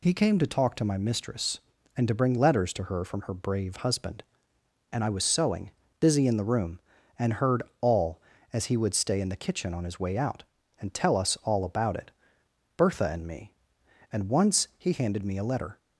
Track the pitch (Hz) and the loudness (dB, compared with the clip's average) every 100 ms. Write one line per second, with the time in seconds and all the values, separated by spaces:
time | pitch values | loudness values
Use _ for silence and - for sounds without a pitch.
0 | 175 180 214 202 139 - 127 - 107 98 | 2 4 2 4 2 2 0 0 -2 0
1 | 104 117 - - - - _ _ _ - | -2 -2 -6 -8 -6 -8 _ _ _ -2
2 | 117 110 127 120 143 127 90 - 98 90 | 0 2 2 4 4 4 0 -4 -4 -4
3 | 90 104 - 92 98 98 95 90 127 - | -4 -6 -6 -6 -2 -2 -2 -4 -2 -2
4 | 90 113 - _ _ _ _ _ _ 117 | -6 -12 -18 _ _ _ _ _ _ -2
5 | 107 95 - - 151 87 98 _ _ _ | -2 0 -2 0 0 -2 -8 _ _ _
6 | 160 147 131 110 101 120 85 87 _ _ | 4 6 4 2 2 2 0 -6 _ _
7 | _ - 120 113 135 123 - _ 120 110 | _ -2 -2 2 2 2 -2 _ 2 4
8 | 82 82 _ _ _ 117 - 120 110 - | 2 -4 _ _ _ -6 0 0 0 0
9 | - 98 95 92 - 185 95 85 87 - | -2 -2 -2 -4 -6 -4 -6 -6 -6 -4
10 | 92 101 139 - - _ _ _ 98 - | -4 -2 -2 -6 -16 _ _ _ -10 0
11 | - 107 92 - - 101 92 110 113 - | 2 2 0 -4 -2 0 0 -2 -2 -4
12 | - _ _ _ _ _ _ - 160 - | -10 _ _ _ _ _ _ 0 0 2
13 | 90 82 82 80 - _ _ _ _ _ | -2 -2 -8 -12 -14 _ _ _ _ _
14 | _ 110 95 139 202 - - _ 180 175 | _ -6 0 4 4 2 -4 _ -4 0
15 | 113 101 98 95 110 131 82 - _ | -2 -2 -4 -4 -2 -4 -6 -12 _